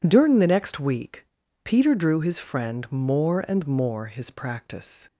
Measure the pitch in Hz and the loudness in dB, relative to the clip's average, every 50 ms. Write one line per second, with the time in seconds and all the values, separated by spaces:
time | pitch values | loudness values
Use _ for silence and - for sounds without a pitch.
0 | - 165 175 247 302 311 269 220 185 170 180 202 - - - - 139 139 131 117 | 4 6 6 6 6 6 4 4 4 4 2 0 0 -4 -10 -4 -4 -4 -4 -4
1 | - - - - _ _ _ _ _ _ _ _ _ - 220 247 269 302 285 196 | -6 -12 -18 -20 _ _ _ _ _ _ _ _ _ 0 2 2 4 4 2 2
2 | 165 160 156 160 156 175 170 - - - - 131 117 113 113 120 120 - 131 135 | 2 0 0 2 0 -2 -4 -6 -10 -6 -6 -4 -4 -4 -6 -8 -8 -6 -6 -4
3 | 131 131 135 147 151 160 175 185 - - 196 196 160 143 135 131 127 120 113 107 | -2 0 0 0 0 0 -2 -2 -2 -2 -2 -2 -2 0 -2 0 0 -2 -2 -6
4 | 110 113 107 127 123 - _ - - 127 117 117 _ - 113 95 - - - - | -8 -10 -10 -12 -12 -12 _ -10 -8 -8 -8 -8 _ -14 -14 -14 -14 -16 -20 -20
5 | - _ _ | -20 _ _